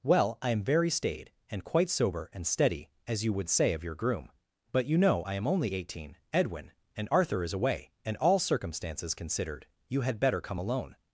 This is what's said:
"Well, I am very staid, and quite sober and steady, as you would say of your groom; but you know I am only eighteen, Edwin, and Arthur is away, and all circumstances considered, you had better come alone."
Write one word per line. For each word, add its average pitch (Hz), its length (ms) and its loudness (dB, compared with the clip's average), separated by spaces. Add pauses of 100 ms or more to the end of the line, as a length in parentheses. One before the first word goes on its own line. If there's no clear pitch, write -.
"Well, 127 380 4
I 127 80 0
am 107 140 2
very 160 260 2
staid, - 420 -4 (200)
and 101 120 -4
quite 175 260 2
sober 85 440 0
and 90 140 -6
steady, 104 420 0 (160)
as 107 180 -4
you 110 100 2
would 95 160 -2
say 127 240 4
of 78 100 -4
your 82 100 -6
groom; 80 380 -2 (400)
but 127 160 0
you 156 100 2
know 170 280 4
I 98 80 -4
am 98 120 -2
only 139 280 0
eighteen, 85 420 -8 (160)
Edwin, 92 400 -2 (240)
and 107 140 -6
Arthur 147 340 2
is 85 120 -2
away, 98 380 -2 (120)
and 110 140 -2
all 180 200 4
circumstances 82 760 -4
considered, 78 500 -6 (240)
you 131 140 -2
had 117 160 -2
better 107 240 0
come 85 180 -6
alone." 95 380 -6 (160)